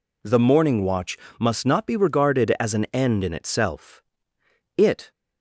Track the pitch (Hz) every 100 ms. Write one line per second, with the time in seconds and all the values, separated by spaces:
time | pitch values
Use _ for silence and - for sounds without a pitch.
0 | _ _ 104 117 120 147 156 117 95 92
1 | 90 - - - 117 - 123 165 - 226
2 | 185 143 143 131 110 - 113 107 104 127
3 | 131 107 92 80 - - 104 73 - -
4 | _ _ _ _ _ _ _ - 202 -
5 | - _ _ _